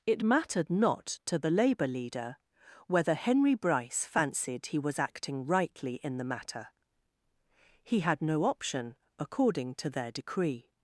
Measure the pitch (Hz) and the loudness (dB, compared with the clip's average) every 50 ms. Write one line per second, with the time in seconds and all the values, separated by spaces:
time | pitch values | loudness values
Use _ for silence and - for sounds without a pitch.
0 | _ - 220 151 214 220 247 302 320 - - 180 156 - 175 196 233 190 - - | _ 0 0 2 4 4 4 4 2 0 -2 -2 0 2 2 4 4 4 2 0
1 | - - - - _ - 175 151 - 160 165 196 233 269 247 - 156 131 127 127 | -4 -12 -12 -8 _ -4 -4 0 2 2 4 4 4 4 2 2 0 -2 -2 -4
2 | 123 120 - 127 117 120 131 _ _ _ _ _ _ - - - - - 180 175 | -6 -6 -6 -6 -8 -8 -10 _ _ _ _ _ _ -20 -20 -20 -4 2 2 2
3 | 165 170 160 - - 233 254 277 277 285 269 220 - 175 151 127 120 123 - - | 4 4 0 2 2 2 4 6 6 4 4 4 2 2 2 2 0 -2 -6 -6
4 | - - - 185 156 139 - - - - 123 120 - - - 151 139 147 139 - | -6 0 0 2 2 2 -2 -4 -4 -4 -6 -6 -6 -4 -4 -2 -2 -2 -2 -2
5 | 143 - _ - - - 139 135 127 135 180 190 180 - _ - - 127 123 127 | -2 -4 _ -10 -8 -6 -6 -6 -2 0 2 2 0 -2 _ -8 -8 -6 -6 -6
6 | - 147 127 127 127 127 131 113 - - - 120 107 - _ _ _ _ _ _ | -6 -6 -4 -4 -4 -4 -4 -6 -6 -10 -12 -12 -14 -14 _ _ _ _ _ _
7 | _ _ _ _ _ _ _ _ _ _ _ _ _ _ _ _ _ - 240 208 | _ _ _ _ _ _ _ _ _ _ _ _ _ _ _ _ _ -2 0 0
8 | 156 175 160 - 165 156 156 151 170 247 - _ - - - 135 120 117 120 _ | 2 2 0 0 0 0 0 2 2 0 0 _ -6 -6 -6 -6 -6 -8 -12 _
9 | _ _ _ - 147 - - - 269 240 180 156 127 127 127 - - 156 127 139 | _ _ _ -10 -10 -6 0 2 2 2 2 0 -4 -6 -8 -6 -8 -6 -4 -4
10 | 120 117 120 - - - - 196 180 160 131 117 - _ _ _ | -6 -6 -8 -10 -10 -6 -2 0 0 0 -2 -4 -10 _ _ _